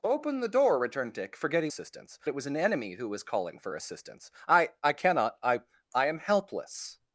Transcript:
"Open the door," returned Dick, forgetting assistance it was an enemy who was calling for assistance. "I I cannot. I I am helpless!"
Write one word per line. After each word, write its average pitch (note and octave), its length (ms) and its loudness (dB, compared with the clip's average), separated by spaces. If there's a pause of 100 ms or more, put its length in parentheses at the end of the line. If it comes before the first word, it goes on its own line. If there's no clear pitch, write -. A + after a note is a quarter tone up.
"Open C#4+ 360 0
the B3 100 -4
door," A#3 300 4
returned B2 340 -2
Dick, G2 220 -8
forgetting D#3 380 0
assistance - 540 -10 (100)
it C#3 60 -2
was C#3 120 -6
an C#3+ 100 -4
enemy D3+ 380 0
who A2+ 140 -8
was G2+ 160 -6
calling F#2 360 -4
for D#2+ 160 -8
assistance. - 540 -14 (180)
"I E3 220 6 (140)
I D3 80 6
cannot. C#3+ 500 2
I A#2+ 200 2 (320)
I C3 140 4
am D#3+ 120 -2
helpless!" - 800 -2 (160)